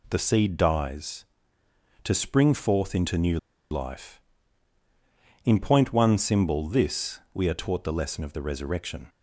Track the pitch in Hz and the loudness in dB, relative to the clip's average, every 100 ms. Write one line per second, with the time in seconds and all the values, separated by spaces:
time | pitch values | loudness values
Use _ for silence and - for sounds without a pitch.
0 | - - - 110 104 82 87 80 69 73 | -4 -4 2 2 2 2 2 2 -4 -8
1 | - - _ _ _ _ _ _ _ _ | -12 -16 _ _ _ _ _ _ _ _
2 | - 101 - 135 143 135 - 98 92 101 | -4 -2 2 4 4 4 2 0 0 -2
3 | 87 87 87 82 _ _ _ 76 65 67 | 0 0 0 -2 _ _ _ -6 -6 -12
4 | - - _ _ _ _ _ _ _ _ | -18 -20 _ _ _ _ _ _ _ _
5 | _ _ _ _ - 107 - 143 131 117 | _ _ _ _ 2 2 4 4 4 4
6 | 117 104 - 104 85 76 78 117 - - | 4 2 2 0 2 -2 0 0 0 -2
7 | - - _ - 92 78 - 90 - 80 | -10 -12 _ -2 -2 -2 -4 -4 -4 -4
8 | 76 - 76 76 71 69 71 85 - 71 | -4 -6 -8 -6 -6 -6 -6 -6 -6 -12
9 | 71 _ | -16 _